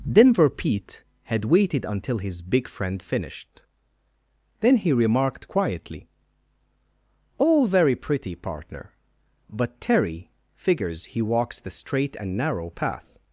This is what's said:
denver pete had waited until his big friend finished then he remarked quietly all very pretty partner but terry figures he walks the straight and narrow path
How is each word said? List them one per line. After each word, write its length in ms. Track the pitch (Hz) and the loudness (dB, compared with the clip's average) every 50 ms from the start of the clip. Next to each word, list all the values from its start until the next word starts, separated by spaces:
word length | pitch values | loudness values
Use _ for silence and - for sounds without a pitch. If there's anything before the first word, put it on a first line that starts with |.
| - - | -6 4
denver 400 | 117 196 247 262 233 - 160 143 | 6 8 8 8 6 6 4 2
pete 540 | - - - 160 107 101 - - - - _ _ _ _ _ | 2 -2 -2 -2 -2 -2 -4 -8 -18 -18 _ _ _ _ _
had 220 | - 117 107 101 | -4 -4 -2 2
waited 400 | 110 156 202 208 180 - 131 - | 2 4 4 4 2 0 -4 -2
until 320 | 87 104 98 - - 123 | -2 -6 -4 -4 -4 -4
his 240 | 107 95 98 90 87 | -4 -4 -6 -8 -8
big 260 | 87 90 120 131 127 | -4 0 0 0 0
friend 340 | - - - 104 92 95 95 | -2 -8 -6 -4 -4 -4 -6
finished 600 | - - 135 117 85 71 - - - _ _ - _ _ _ _ _ _ _ _ _ _ _ _ _ _ _ _ _ _ _ _ | -6 -4 -4 -4 -4 -6 -12 -16 -18 _ _ -20 _ _ _ _ _ _ _ _ _ _ _ _ _ _ _ _ _ _ _ _
then 180 | - 240 269 | 4 4 4
he 140 | 214 180 175 139 | 4 4 2 2
remarked 540 | 120 113 110 113 127 135 135 - - - | 4 4 4 4 2 0 0 -4 -8 -18
quietly 600 | - - 190 196 135 92 82 _ - 82 73 - _ _ _ _ _ _ _ _ _ _ _ _ _ _ _ _ _ _ _ _ _ _ _ _ _ _ - | -4 -2 -2 0 0 -4 -6 _ -12 -14 -14 -14 _ _ _ _ _ _ _ _ _ _ _ _ _ _ _ _ _ _ _ _ _ _ _ _ _ _ 0
all 280 | 285 330 320 302 262 | 2 4 4 4 4
very 280 | 196 185 185 170 143 123 | 4 4 4 4 4 2
pretty 400 | - - - 147 135 - 95 85 | 0 -2 -4 -4 -2 -2 -8 -10
partner 580 | - - 101 80 76 - _ - 67 - - _ _ _ _ _ _ _ _ _ _ _ - | -8 -8 -8 -8 -8 -10 _ -14 -14 -14 -16 _ _ _ _ _ _ _ _ _ _ _ -14
but 320 | 104 107 123 117 _ _ | -4 -4 -4 -4 _ _
terry 500 | - - 240 196 113 87 80 85 - _ _ _ _ _ _ | -2 2 2 2 2 0 -4 -8 -12 _ _ _ _ _ _
figures 480 | _ - - - - 101 87 82 82 - | _ 0 0 0 0 -2 -4 -4 -6 -10
he 160 | - - 113 | -6 -4 -4
walks 380 | 113 107 117 117 120 - - - | -2 0 0 0 0 -2 -6 -10
the 100 | _ 92 | _ -12
straight 480 | - - - - - 135 139 135 - | -12 -12 -8 -4 -2 -2 -2 -4 -6
and 200 | - 104 95 92 | -8 -6 -6 -4
narrow 340 | 104 135 160 127 87 82 82 | -4 -2 -4 -4 -4 -6 -8
path 480 | - - 156 120 65 - - _ _ _ _ _ | -8 -6 -6 -6 -6 -8 -14 _ _ _ _ _